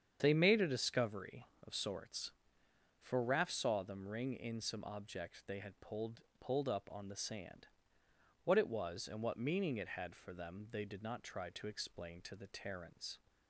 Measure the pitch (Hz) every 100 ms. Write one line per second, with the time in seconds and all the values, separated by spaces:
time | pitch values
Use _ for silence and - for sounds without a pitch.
0 | _ _ 143 156 180 220 175 123 - -
1 | 113 104 92 - - _ - - - 92
2 | - - - _ _ _ _ _ _ _
3 | - 127 120 143 180 - 127 104 98 98
4 | 95 110 131 123 117 113 - 107 - 104
5 | 101 95 87 - - 98 101 98 - 107
6 | 113 117 - _ - 135 135 101 - 101
7 | 101 101 - 110 85 - - _ _ _
8 | _ _ - _ - 196 175 113 87 90
9 | - 107 113 - 127 185 185 117 90 -
10 | 90 - - 90 85 92 104 107 104 101
11 | 110 117 - 104 90 - 107 101 - -
12 | 85 87 - 101 98 - - 92 82 -
13 | - - _ _